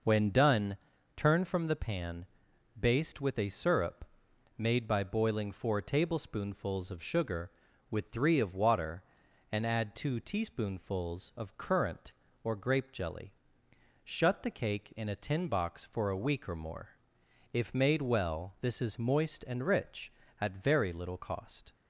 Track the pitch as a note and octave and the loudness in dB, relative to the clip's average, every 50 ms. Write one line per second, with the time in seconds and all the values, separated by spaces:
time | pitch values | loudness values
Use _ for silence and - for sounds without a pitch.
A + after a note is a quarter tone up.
0 | _ A2 A2 G#2+ G#2+ G#2 F#2+ B2+ C#3+ D3+ B2+ G#2+ G2+ G2+ G2 - _ _ _ _ | _ 4 4 6 4 4 6 6 6 8 6 4 2 -2 -4 -8 _ _ _ _
1 | _ _ _ - - D3+ D#3 F3 F#3 - - F3 E3 D#3+ D#3 - - - G#2 F#2 | _ _ _ 2 4 4 4 4 2 0 0 -2 0 0 0 -2 -2 -4 -2 -2
2 | F2 E2+ E2+ E2+ F#2 - _ _ _ _ _ _ _ _ _ A2 - A#2+ A#2+ C#3+ | -4 -4 -4 -6 -10 -12 _ _ _ _ _ _ _ _ _ 0 2 2 4 2
3 | D#3+ - - - C#3 C#3 - - G2+ G2+ - - - F3 F3 A#2 F2 E2+ - _ | 0 -2 -6 -4 -4 -2 0 0 -2 -2 -2 -2 0 2 2 2 2 -2 -4 _
4 | - - - _ _ _ _ _ _ _ _ - G#2+ A2+ A#2+ B2 A2+ G#2+ A2 G2+ | -20 -20 -20 _ _ _ _ _ _ _ _ -2 0 2 2 0 2 2 0 0
5 | G2 F#2+ - A2 A2 A2+ G#2+ G#2+ G#2 G2+ G2 - - A#2 G#2+ G#2 - - - D3 | 0 0 0 2 2 2 2 0 -2 -4 -6 -4 -2 0 0 0 -2 0 0 0
6 | E3+ D#3+ E3+ D#3 - - - G#2+ G2+ G2+ G2 - - G2+ F#2+ F#2+ F2+ - G2 E2+ | 2 2 -2 -4 -4 -4 -4 -4 -4 -4 -6 -4 -4 -2 -2 -2 -2 -4 -8 -8
7 | - - - E3+ D#3+ A#2+ F2+ E2 E2+ - _ _ _ _ _ _ _ _ A2+ G#2+ | -8 -2 0 0 0 0 -4 -4 -4 -8 _ _ _ _ _ _ _ _ -4 -4
8 | F#2+ - - A#2 C3 D#3+ E3+ C#3+ A2 F2+ F2+ F#2 G#2 A2+ A#2 F#2 D#2+ D#2 E2+ F#2 | -4 -4 -4 0 2 4 4 4 2 0 0 2 4 4 4 4 0 -4 -6 -10
9 | - _ _ _ _ _ _ _ _ _ - G#2+ A2+ A#2 A#2 A#2 A2+ G#2+ - - | -14 _ _ _ _ _ _ _ _ _ -2 0 0 2 0 0 0 -2 -6 -6
10 | - C#3+ B2 A#2 - - - G#3 A3+ - _ - A2 G2+ F#2+ F#2 - - G2+ F#2 | -4 -2 -2 -2 -4 -4 -4 -4 -4 -4 _ -2 -2 -2 -2 -6 -6 -4 -2 -2
11 | F2 E2+ E2+ F2+ - - _ - A2 - _ - - - F#3 F3+ B2 F2 E2 - | -2 -2 -4 -6 -8 -12 _ -10 -10 -10 _ -14 -2 0 2 2 2 0 -4 -8
12 | _ - _ _ _ _ _ _ _ A2+ A2 G2+ - B2 C3 C3+ C3 - - - | _ -20 _ _ _ _ _ _ _ -4 -4 -4 0 0 0 0 0 -4 -8 -6
13 | F#2 E2 E2+ E2 - G2 _ _ _ _ _ _ _ _ - _ _ _ _ _ | -6 -6 -6 -8 -14 -16 _ _ _ _ _ _ _ _ -20 _ _ _ _ _
14 | _ - - - E3 F3 G3+ - - A#3+ - - B2 G#2+ G#2 G2+ _ - - - | _ -10 -2 2 2 2 2 2 -6 -8 -4 -2 -2 -2 -2 -2 _ -12 -10 -6
15 | A2 G#2 G2+ - - - D3 E3 F3+ D3 A2 F#2 E2+ E2+ - - - - - A#2+ | -4 -4 -4 -4 -2 -2 -2 -2 0 0 0 0 0 -2 -4 -10 -18 -8 -2 0
16 | G#2+ G2+ F#2+ F#2+ G#2+ C#3+ D3 - - - F2 D#2+ D#2+ D#2+ D#2+ - - - - _ | 0 0 0 0 0 -2 -2 -2 -4 -8 -6 -6 -6 -8 -8 -10 -12 -16 -20 _
17 | _ _ _ _ _ _ _ _ _ _ - A#2+ A2+ - - B2+ C3 C#3+ D#3 D3+ | _ _ _ _ _ _ _ _ _ _ -2 -2 -2 0 0 2 4 4 4 2
18 | C#3 B2 A#2+ G#2+ F#2 E2 D#2 D#2+ F2+ G2 - _ - B2 A#2 - B2+ A2 - - | 2 2 2 2 2 2 0 -2 -6 -10 -10 _ -2 -2 0 0 -2 -4 -2 -2
19 | A#2 B2 C3+ D3+ D#3+ D#3 - - - - B2+ B2 B2+ E3+ G#3 - - - - - | 0 2 2 2 2 0 -4 -8 -8 -6 -6 -4 0 2 2 2 2 -2 -14 -14
20 | - - _ _ - - _ _ G#2 G2+ F#2 G2 - C#3 D3+ D3 A2 F#2 E2+ E2+ | -14 -14 _ _ -20 -20 _ _ -4 -4 -4 -2 2 2 4 4 2 0 -2 -4
21 | F2 F2 F2+ F2+ - - F#2 - - - - - - - _ _ _ | -6 -6 -6 -8 -6 -6 -6 -6 -6 -12 -14 -14 -14 -18 _ _ _